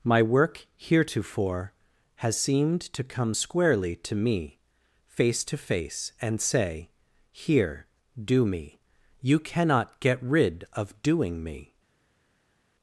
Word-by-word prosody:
My 115 Hz, -1 st, +6 dB
work, 135 Hz, +7 st, +3 dB
heretofore, 105 Hz, -, 0 dB, 0.4 s
has 115 Hz, -2 st, -1 dB
seemed 150 Hz, +5 st, +2 dB
to 170 Hz, -6 st, -7 dB
come 125 Hz, -3 st, -3 dB
squarely 105 Hz, -, +2 dB
to 110 Hz, -, -7 dB
me, 100 Hz, -9 st, -2 dB, 0.5 s
face 120 Hz, 0 st, +1 dB
to 155 Hz, -, -5 dB
face, 85 Hz, -, -4 dB
and 110 Hz, 0 st, -2 dB
say, 85 Hz, -4 st, 0 dB, 0.4 s
'Here, -, -, 0 dB, 0.4 s
do 130 Hz, +3 st, +4 dB
me: 85 Hz, -7 st, -6 dB, 0.4 s
you 140 Hz, +4 st, +4 dB
cannot 150 Hz, -, 0 dB
get 125 Hz, -1 st, +2 dB
rid 125 Hz, -, +1 dB
of 105 Hz, -1 st, -7 dB
doing 115 Hz, -, 0 dB
me. 75 Hz, -5 st, -13 dB
115 Hz, 115 wpm, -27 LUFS, 95-145 Hz, 0.5 s, My